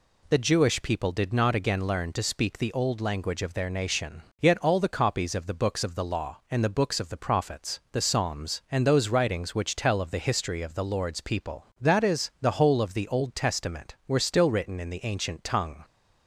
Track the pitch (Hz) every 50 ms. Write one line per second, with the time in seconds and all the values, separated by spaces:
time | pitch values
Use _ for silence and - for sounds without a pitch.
0 | _ _ _ _ _ - 151 139 117 - 156 170 151 120 - - - - 113 -
1 | - 92 87 - 101 92 113 120 117 120 117 107 90 113 98 95 95 95 98 90
2 | 85 85 - - 107 - - - 117 98 - - 123 110 - 131 127 131 123 110
3 | 110 107 104 95 87 98 90 - 98 85 87 101 92 92 92 95 95 90 - -
4 | 92 - - 85 - - _ _ - 160 175 - - 156 175 190 180 - - -
5 | 127 107 - 98 90 85 - 95 82 92 92 82 120 104 - - - 95 85 98
6 | 90 87 87 82 78 69 - - _ _ 131 120 113 107 98 139 139 - - -
7 | 101 - 107 - - - 120 95 - - 78 - - - - - _ _ - 120
8 | - - - 117 92 85 76 73 78 78 - - _ _ 139 131 127 135 147 147
9 | 110 104 113 127 127 113 98 85 87 - - 110 101 - - - - 135 110 98
10 | 92 82 - 90 - 139 127 - - - 90 82 85 80 80 98 95 98 101 95
11 | 92 85 78 - - - 110 98 _ 82 71 58 _ _ _ _ 123 147 175 214
12 | 220 208 170 143 - - _ _ - 120 - - 151 147 143 120 113 92 95 110
13 | 101 - 127 127 139 127 - - - 123 - - - 95 85 - - - - _
14 | _ - 131 131 - - - 175 175 151 113 101 87 - 95 90 87 85 90 -
15 | - 113 104 95 - - 85 - _ - - 107 87 78 73 78 - _ _ _
16 | _ _ _ _ _